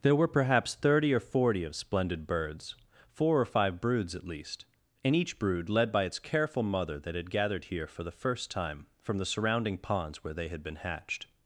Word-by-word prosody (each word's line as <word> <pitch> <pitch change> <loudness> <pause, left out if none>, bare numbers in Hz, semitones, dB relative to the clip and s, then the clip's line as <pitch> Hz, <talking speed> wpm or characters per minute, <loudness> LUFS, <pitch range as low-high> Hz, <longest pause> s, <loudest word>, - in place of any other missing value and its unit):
There 140 +2 +7
were 165 +3 +5
perhaps 135 -6 +4
thirty 150 0 +5
or 120 - +5
forty 115 -4 +2
of 80 -2 -8
splendid 90 -5 -2
birds 80 -1 -4 0.4
four 155 +3 +4
or 125 - +4
five 100 -7 +1
broods 115 -5 0
at - - -10
least, 80 -4 -9 0.4
and 135 +3 +4
each 170 +1 +1
brood 90 -6 -1
led 115 +1 +4
by 100 -2 +3
its 90 - -4
careful 155 -5 0
mother 95 -7 -1
that 85 +3 -7
had 85 0 -5
gathered 100 -1 0
here 85 -4 -5
for 85 - -10
the 85 - -7
first 125 +7 -3
time 75 -6 -5
from - - -3
the 95 - -2
surrounding 110 0 +1
ponds 95 -6 -4
where 80 - -7
they 85 0 -5
had 80 -3 -9
been 75 0 -8
hatched. - - -5
100 Hz, 210 wpm, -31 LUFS, 85-125 Hz, 0.4 s, There